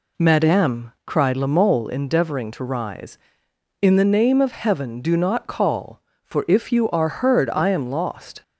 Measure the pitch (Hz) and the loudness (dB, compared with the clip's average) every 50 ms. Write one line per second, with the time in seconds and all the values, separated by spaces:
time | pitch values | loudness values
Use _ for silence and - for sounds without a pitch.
0 | _ _ _ - 170 160 156 151 151 156 175 202 185 135 120 117 120 113 _ _ | _ _ _ 2 4 4 4 4 4 4 4 4 2 0 -2 -4 -8 -14 _ _
1 | _ - - 170 139 131 131 131 139 135 143 165 202 214 156 120 113 - - 139 | _ -4 -2 0 0 0 0 0 0 0 2 2 4 2 2 0 -2 -4 -6 -6
2 | 143 131 151 165 170 165 147 135 117 107 110 - 131 123 135 123 113 104 95 - | -4 0 0 0 0 -2 -4 -6 -6 -8 -8 -8 -8 -6 -4 -6 -6 -6 -8 -12
3 | - - - _ _ _ _ _ _ _ _ _ _ _ _ _ - 190 190 190 | -14 -16 -18 _ _ _ _ _ _ _ _ _ _ _ _ _ 2 4 4 4
4 | 196 202 202 208 226 254 262 269 277 254 - - - 220 185 139 139 120 113 123 | 4 2 2 2 2 2 4 2 2 0 -2 -4 -2 -2 0 0 -2 -8 -8 -4
5 | 120 165 170 170 175 185 214 247 - - - - 208 165 123 95 - - - _ | -2 0 0 2 0 0 -2 -4 -6 -10 -4 -2 0 0 0 -2 -6 -12 -20 _
6 | _ _ _ _ _ _ - 151 - - 180 233 - - 240 233 233 - - 165 | _ _ _ _ _ _ -4 -4 2 2 2 2 2 0 0 0 0 0 0 0
7 | 160 156 - - - 262 262 185 135 120 - - 165 196 196 160 127 123 131 156 | 0 -2 -2 -2 0 2 2 2 2 0 0 0 0 0 0 -2 -2 -4 -4 -4
8 | 180 156 - - - - - - _ _ _ | -4 -4 -6 -10 -18 -20 -20 -20 _ _ _